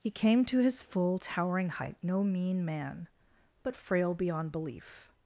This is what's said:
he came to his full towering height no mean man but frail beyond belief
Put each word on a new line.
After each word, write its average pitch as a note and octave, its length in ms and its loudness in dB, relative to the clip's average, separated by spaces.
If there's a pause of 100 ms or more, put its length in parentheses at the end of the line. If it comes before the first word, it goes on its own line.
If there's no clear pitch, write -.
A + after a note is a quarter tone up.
he A3+ 60 -2
came A#3 360 6
to B3+ 120 0
his B3+ 240 4
full F3+ 380 0
towering F3+ 500 -2
height C3+ 320 -6
no F#3 220 0
mean F#3 420 0
man D#3 420 -6 (540)
but B3+ 140 -6
frail F3+ 400 0
beyond E3 360 -2
belief D#3 600 -10 (140)